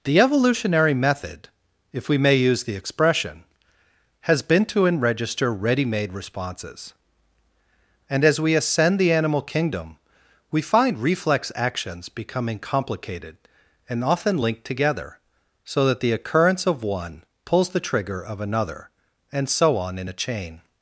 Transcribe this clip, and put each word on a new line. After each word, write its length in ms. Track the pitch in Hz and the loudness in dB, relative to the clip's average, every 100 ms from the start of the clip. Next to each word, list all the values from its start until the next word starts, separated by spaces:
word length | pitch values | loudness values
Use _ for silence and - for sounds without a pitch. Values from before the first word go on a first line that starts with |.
The 160 | - 160 | 4 4
evolutionary 760 | 262 285 247 233 208 165 156 | 6 6 4 2 2 2 4
method, 540 | 131 131 139 78 80 - _ _ _ _ | 2 2 0 -6 -14 -20 _ _ _ _
if 160 | 131 - | -10 -2
we 80 | 147 | 2
may 180 | 139 | 4
use 280 | 139 127 123 | 6 4 2
the 120 | - | -2
expression, 680 | 98 - - 160 156 90 80 _ _ _ _ _ _ _ _ | -8 -8 0 2 2 -4 -12 _ _ _ _ _ _ _ _
has 200 | - 156 | 0 0
been 240 | - 170 | 4 2
to 200 | 214 208 | 2 2
enregister 720 | 180 170 120 113 117 - 127 | 2 2 0 0 -4 -2 -2
ready 300 | 104 110 127 | 0 0 0
made 260 | 127 110 104 | 0 -2 -4
responses; 840 | 95 - 98 92 92 82 - - _ _ _ _ _ _ _ _ _ _ _ _ | -8 -10 -8 -8 -10 -14 -16 -20 _ _ _ _ _ _ _ _ _ _ _ _
and 140 | 139 | 4
as 160 | 151 143 | 4 4
we 160 | 156 | 2
ascend 420 | 160 - - 160 196 | 0 0 2 2 2
the 140 | 180 | 2
animal 320 | 160 156 147 | 2 0 -2
kingdom, 540 | 139 151 165 95 82 82 _ _ _ _ _ | -2 -2 -2 -4 -10 -18 _ _ _ _ _
we 140 | 156 | -4
find 340 | 151 220 262 123 | 2 2 2 0
reflex 540 | 131 180 160 139 - | -2 0 0 0 -2
actions 540 | - 123 - 101 87 - | -4 -4 -4 -8 -10 -12
becoming 480 | - 110 131 117 107 | -12 -8 -6 -4 -6
complicated 800 | - 139 135 101 - 87 85 - _ _ _ _ _ | -2 -2 -2 -8 -8 -10 -12 -20 _ _ _ _ _
and 160 | 120 | -2
often 360 | 127 170 214 180 | 0 2 2 0
linked 260 | 117 113 | 0 -2
together, 560 | - 127 147 117 67 - _ _ _ _ | -8 0 0 0 -10 -18 _ _ _ _
so 200 | - - 135 | -6 2 2
that 120 | 127 | 2
the 140 | 120 | 0
occurrence 520 | 110 - 160 170 185 | -2 0 4 4 2
of 200 | 190 143 | -2 -2
one 400 | 110 95 85 80 _ _ | -2 -4 -6 -12 _ _
pulls 280 | - 175 180 | 0 0 2
the 120 | 175 | -2
trigger 400 | - 113 95 95 | -2 -2 -2 -8
of 160 | 87 101 | -8 -8
another, 520 | 104 113 92 76 - _ _ _ _ | -2 -2 -2 -6 -16 _ _ _ _
and 160 | 143 139 | -6 -4
so 260 | - 165 | 2 2
on 240 | 113 92 92 | 2 -2 -6
in 80 | 92 | -8
a 80 | |
chain. 480 | 90 - 110 87 82 _ _ | -8 -6 -6 -8 -14 _ _